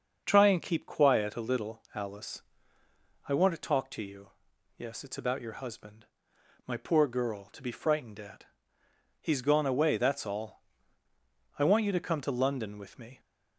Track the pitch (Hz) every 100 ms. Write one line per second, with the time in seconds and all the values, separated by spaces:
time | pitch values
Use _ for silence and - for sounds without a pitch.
0 | _ _ - 202 202 180 - 165 - -
1 | 143 120 104 120 113 127 107 113 _ 110
2 | 101 101 - - _ _ _ _ _ _
3 | _ _ - 143 185 165 - 139 - -
4 | 98 98 101 _ _ _ _ _ 117 110
5 | - - 123 127 117 110 127 - 107 107
6 | _ _ _ _ _ _ - 120 - 160
7 | 143 123 120 104 98 - 127 - 160 151
8 | 123 104 101 101 - _ _ _ _ _
9 | _ _ - 139 127 151 143 127 160 110
10 | 123 139 104 101 110 - _ _ _ _
11 | _ _ _ _ _ - 147 214 208 180
12 | - 156 143 123 135 139 104 104 98 -
13 | 117 131 _ _ _